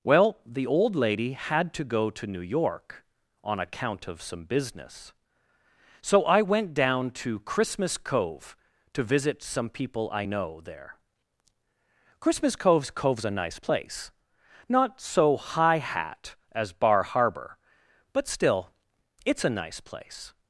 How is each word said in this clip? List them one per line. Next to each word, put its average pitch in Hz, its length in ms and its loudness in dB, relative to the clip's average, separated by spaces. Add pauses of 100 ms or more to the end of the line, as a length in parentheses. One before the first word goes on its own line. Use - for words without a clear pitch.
Well, 185 340 6 (100)
the 123 180 -6
old 180 300 2
lady 117 380 0
had 156 400 -2
to 160 100 -6
go 110 260 0
to - 160 -10
New 95 160 -6
York 98 640 -4 (380)
on 104 160 -4
account 101 480 -6
of 85 140 -12
some 85 240 -12
business; 113 680 -6 (880)
so 202 220 6
I 180 180 6
went 202 320 0
down 131 380 2 (120)
to 113 180 -2
Christmas - 580 -2
Cove 90 580 -4 (360)
to 135 100 -2
visit 135 400 0
some 117 260 -6
people 117 420 -6
I 104 140 -4
know 95 380 -4
there. 78 380 -16 (1200)
Christmas 302 340 2
Cove's 165 360 2
Cove's 120 340 0
a 104 60 0
nice 90 280 -4
place; - 560 -6 (560)
not 254 320 0
so 151 380 4
high 165 400 2
hat - 580 -8 (160)
as 110 220 -4
Bar 107 280 4
Harbor, 95 540 0 (560)
but 269 160 -2
still 104 440 0 (520)
it's - 220 0
a 123 100 0
nice 82 240 -8
place." - 540 -16 (160)